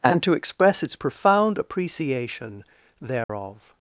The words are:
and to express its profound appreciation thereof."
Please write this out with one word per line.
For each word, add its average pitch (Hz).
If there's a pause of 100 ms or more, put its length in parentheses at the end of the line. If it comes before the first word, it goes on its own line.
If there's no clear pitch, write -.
and 175
to 175
express -
its 151
profound 202
appreciation 127 (380)
thereof." 110